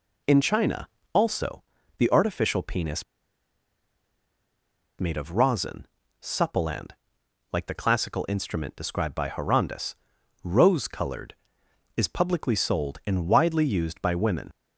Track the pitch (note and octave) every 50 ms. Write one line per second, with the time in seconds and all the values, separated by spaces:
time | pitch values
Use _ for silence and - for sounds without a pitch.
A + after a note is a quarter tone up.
0 | _ _ _ _ _ - C#3 C#3 - - G#3 A3+ G#3+ C3+ D2+ - - _ _ _
1 | _ _ _ F#3+ A3+ A3+ - - - - - - _ _ _ _ _ _ _ -
2 | B2 A2 A2+ C#3 G3+ A3 - - A2+ - - G2 E2+ - - F#2 E2+ D#2 D2 -
3 | - _ _ _ _ _ _ _ _ _ _ _ _ _ _ _ _ _ _ _
4 | _ _ _ _ _ _ _ _ _ _ _ _ _ _ _ _ _ _ _ -
5 | F#2+ E2+ D#2 D2+ C#2+ D2+ E2+ G#2 B2+ C3+ B2 F#2+ - - - - - _ _ _
6 | _ _ _ _ - - - - F3 - - F#2+ E2 D#2+ C#2+ G#1 G1+ - - _
7 | _ _ _ _ _ _ _ _ _ _ - F2+ - - F#2 - - A2+ A#2 A#2
8 | - - - G2 - - G2+ G2 - - - E2 D2+ - _ - E2 - - G2
9 | E2 D2+ C#2+ - C#2+ C#2 - - D2 E2+ A#2 C3 F#2+ C#2+ - - - - - _
10 | _ _ _ _ _ _ _ _ - F2+ F2 A2 D#3 G3 F#3 C#3+ - - - -
11 | F2 C#2 B1+ G#1+ A1 - - _ _ _ _ _ _ _ _ _ _ _ _ -
12 | A2+ - _ - F3+ F3+ F3+ E3 - - A2 - - - G2+ E2 D2 C#2+ C#2 -
13 | _ G#2 G2 F#2 E2 E2+ G#2 B2+ D#3 F3 D#3+ D#3+ D#3 C#3 G#2 F2 E2 E2 - -
14 | - F2+ F2 F2 G2+ A2 F#2 D2 G1+ - - _ _ _ _